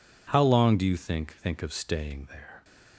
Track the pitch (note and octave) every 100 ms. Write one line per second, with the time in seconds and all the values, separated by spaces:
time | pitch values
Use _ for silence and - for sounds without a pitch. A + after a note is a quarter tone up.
0 | _ _ - C#3+ C#3 A#2+ A#2 G#2 F#2+ F2
1 | - E2 D#2 - F#2+ D#2+ D#2 - - E2
2 | D2+ C#2 C#2 - - - _ _ _